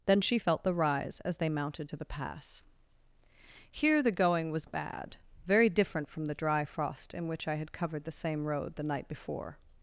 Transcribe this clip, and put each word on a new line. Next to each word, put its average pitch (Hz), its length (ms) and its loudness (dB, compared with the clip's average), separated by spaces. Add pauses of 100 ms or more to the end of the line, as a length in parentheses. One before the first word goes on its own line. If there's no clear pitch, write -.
Then 196 160 6
she 233 180 2
felt 170 260 2
the 185 100 2
rise 156 480 0
as 175 160 -2
they 160 120 0
mounted 151 400 -4
to - 80 -8
the 147 80 -10
pass. - 580 -8 (1080)
Here 302 320 4
the 247 100 4
going 170 400 2
was 160 140 -2
bad, - 520 -8 (300)
very 214 240 6
different 165 380 2
from 156 180 -6
the 151 80 -2
dry 151 300 0
frost - 500 -6
in 170 140 -4
which 160 200 -4
I 156 80 -2
had 151 160 -6
covered 156 320 -4
the 160 80 -6
same 156 320 -2
road 151 320 -2
the 151 60 -6
night 151 260 -2
before. - 500 -8 (240)